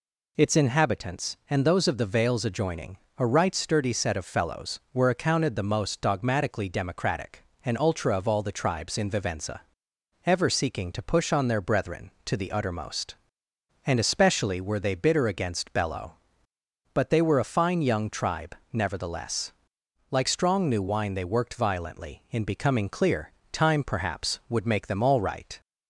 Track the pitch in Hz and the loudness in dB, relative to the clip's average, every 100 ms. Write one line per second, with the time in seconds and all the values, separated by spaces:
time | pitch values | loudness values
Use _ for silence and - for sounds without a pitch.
0 | _ _ _ - 151 160 135 143 151 104 | _ _ _ 2 4 4 4 4 2 0
1 | 95 85 - - _ 139 135 185 175 117 | -4 -8 -10 -10 _ 2 4 4 2 0
2 | 107 113 117 120 113 92 95 85 71 92 | 0 2 2 0 -2 -2 -4 -4 -10 -16
3 | _ - 123 143 185 - - 156 131 113 | _ -4 2 4 2 -2 0 0 0 -2
4 | 120 98 - 110 82 - - - _ 127 | -2 -2 -2 -2 -2 -6 -10 -12 _ 2
5 | 127 120 160 165 156 107 101 107 95 - | 2 2 0 2 0 -2 0 0 0 -2
6 | 110 98 123 135 139 - 98 101 90 - | -2 0 0 0 -2 -4 -4 -4 -6 -4
7 | 104 82 - - _ _ 135 113 156 156 | -2 -2 -8 -18 _ _ -4 0 0 2
8 | 135 95 107 107 101 - 104 82 85 - | 0 0 2 0 -2 -4 -4 -4 -6 -4
9 | 104 104 87 78 - - _ _ _ _ | -2 -2 -2 -6 -10 -12 _ _ _ _
10 | _ _ - 180 156 - 135 - 90 - | _ _ 0 2 2 2 -2 -4 -6 -8
11 | - 165 - 151 127 110 90 104 87 82 | 0 0 2 0 2 0 2 0 0 -10
12 | 98 _ - 113 95 104 98 85 73 - | -14 _ -6 -4 -2 -2 -2 -4 -6 -8
13 | - - _ _ _ _ _ _ - 123 | -10 -14 _ _ _ _ _ _ 0 2
14 | 107 - 190 - 104 92 92 104 98 90 | 2 4 4 4 -2 -2 -2 -2 -2 0
15 | 151 160 117 95 90 85 - - 82 76 | 2 2 0 -2 -4 -4 -4 -2 -2 -4
16 | - - _ _ _ _ _ _ _ - | -12 -18 _ _ _ _ _ _ _ -2
17 | 127 160 165 139 110 - 170 180 135 107 | 2 4 4 2 2 0 2 2 2 0
18 | 107 - 101 82 80 - _ 117 98 92 | -2 -2 -4 -4 -8 -16 _ -2 -2 -2
19 | 87 85 - - - _ _ _ _ _ | -6 -8 -6 -6 -6 _ _ _ _ _
20 | _ 131 131 - 180 190 170 110 95 104 | _ 0 0 0 2 2 2 2 0 0
21 | 104 95 90 113 120 - 110 92 82 - | 0 -2 0 0 -2 0 0 0 -4 -10
22 | 80 67 _ 113 104 98 143 127 98 - | -14 -14 _ -4 -2 0 0 2 -2 0
23 | 190 87 - _ _ - 160 151 131 95 | 0 0 -4 _ _ 0 2 2 0 -2
24 | 90 - - - _ 117 101 104 - 101 | -4 -4 -6 -8 _ -2 0 -2 0 0
25 | 123 135 90 - - - _ _ | 2 2 0 -4 -14 -20 _ _